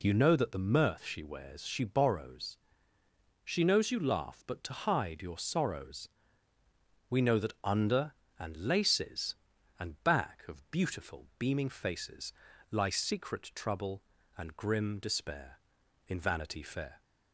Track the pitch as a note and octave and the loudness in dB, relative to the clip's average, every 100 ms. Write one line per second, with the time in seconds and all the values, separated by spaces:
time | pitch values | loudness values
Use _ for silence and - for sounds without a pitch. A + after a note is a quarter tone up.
0 | G2+ G2+ D3 D#3+ A2 F#2+ F#2+ C#3 C#3 D2+ | 4 6 6 6 2 0 2 4 4 0
1 | - - D2+ C#2+ C#2 C#2+ - - A2+ C3+ | -10 -10 -8 -10 -10 -12 -8 -4 0 4
2 | C#3 F2+ B1+ B1+ - - _ _ _ _ | 4 2 -6 -12 -14 -14 _ _ _ _
3 | _ _ _ _ - - E3+ G3+ G#3+ B3 | _ _ _ _ -4 2 6 6 4 0
4 | C#3+ F#2 D2 - - B2 - - - E3+ | 2 2 -2 -10 -8 -8 -8 -4 2 2
5 | F#2 D#2 F2 E2 - E3+ C3 D2+ C2+ - | 2 -4 -8 -6 -4 0 0 -2 -8 -14
6 | - _ _ _ _ _ _ _ _ _ | -16 _ _ _ _ _ _ _ _ _
7 | _ B2+ B2 A2 G#2+ - G2 G#2 G#2+ B2+ | _ 2 6 4 2 -2 2 4 4 2
8 | D3+ _ _ - D#2+ D#2+ G#2 F#3+ G3+ - | 0 _ _ -12 -12 -6 0 2 2 0
9 | - - - - _ _ _ _ F2 D#2 | -2 -6 -8 -10 _ _ _ _ -8 0
10 | E3 D#3 D#2 - - D#2+ _ E3 F3+ - | 2 2 0 -10 -16 -16 _ 0 0 -2
11 | - B1+ C2 _ A#2+ C#3 C3+ - G2 E2+ | -12 -16 -18 _ 0 0 -2 -2 -4 -4
12 | - - - - - - - G#2+ G2 - | -10 -10 -14 -14 -20 -20 -4 0 0 0
13 | - G3+ - G2+ - - A2+ G2 G2+ G2 | -2 -2 -4 -8 -8 -6 -4 -2 -4 -6
14 | _ _ _ - E2 - G#2+ A2 G#2 G#2 | _ _ _ -10 -10 -6 0 0 0 -4
15 | G#2 - - D2 C2+ - _ _ _ _ | -4 -4 -6 -10 -12 -20 _ _ _ _
16 | _ F2+ F#2+ E2+ D#2 D#2+ D2+ F2+ D2 - | _ -2 0 -2 -4 -10 -8 -8 -8 -12
17 | _ _ _ | _ _ _